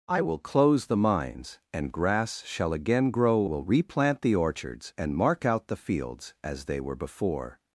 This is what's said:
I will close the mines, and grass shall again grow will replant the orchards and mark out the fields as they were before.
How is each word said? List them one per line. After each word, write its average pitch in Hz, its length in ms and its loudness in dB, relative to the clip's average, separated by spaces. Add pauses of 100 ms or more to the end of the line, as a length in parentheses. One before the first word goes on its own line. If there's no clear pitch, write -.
I 87 140 2
will 80 180 -2
close 143 480 4
the 110 100 2
mines, 73 640 0 (140)
and 71 180 -4
grass 101 540 0
shall 85 280 -2
again 117 380 2
grow 113 380 4
will 76 200 -2
replant 143 580 0
the 110 140 4
orchards 78 600 -2
and 76 180 -2
mark 113 280 0
out 113 240 0
the 101 80 -4
fields 64 580 -6 (100)
as 71 220 -8
they 69 140 -4
were 67 160 -6
before. 71 640 -6 (160)